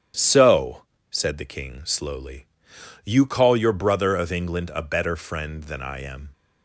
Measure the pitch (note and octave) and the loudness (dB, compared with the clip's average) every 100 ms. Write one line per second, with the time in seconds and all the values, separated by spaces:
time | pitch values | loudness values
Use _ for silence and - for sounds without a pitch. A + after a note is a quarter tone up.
0 | _ - - C#3 B2+ E2+ B1+ - _ _ | _ -4 2 8 8 6 0 -12 _ _
1 | _ - D#2+ D2 C#2+ - C2+ B1 D#2+ - | _ -4 -4 -6 -10 -12 -14 -12 -8 -6
2 | D2 C2+ C2+ C2+ _ _ _ - - - | -6 -8 -12 -16 _ _ _ -20 -20 -16
3 | - B2 C3+ - B2 A#2+ A2+ F#2+ G2+ G2 | 2 2 2 4 4 6 2 2 0 2
4 | F#2+ F#2 E2+ F2+ F2 F2 E2+ D#2 D2+ E2+ | 2 0 -2 -4 -4 -6 -6 -8 -6 -4
5 | E2+ E2 - E2 D2+ D#2 D2+ C#2+ C2+ C2+ | -2 -6 -8 -10 -8 -10 -12 -10 -10 -10
6 | C2+ C2+ C#2+ _ _ _ | -12 -14 -16 _ _ _